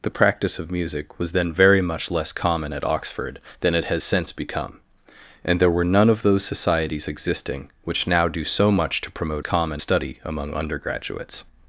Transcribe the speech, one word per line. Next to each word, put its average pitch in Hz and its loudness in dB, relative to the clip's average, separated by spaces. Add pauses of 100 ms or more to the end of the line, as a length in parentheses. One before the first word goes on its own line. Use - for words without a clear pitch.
The 104 -2
practice - 2
of 85 -8
music 80 -6
was 85 -4
then 85 0
very 95 6
much 85 -4
less 80 -2
common - -2
at 147 -6
Oxford - -4 (200)
than 85 2
it 82 0
has 85 -2
since 87 0
become, - -6 (680)
and 90 0
there 90 6
were 87 2
none 98 6
of 110 2
those 98 4
societies 80 0
existing 71 -4 (120)
which - -4
now 85 4
do 80 -4
so 101 4
much 85 0
to - -10
promote 78 -6
common 78 -2
study 78 -2
among 76 -6
undergraduates. 76 -6 (260)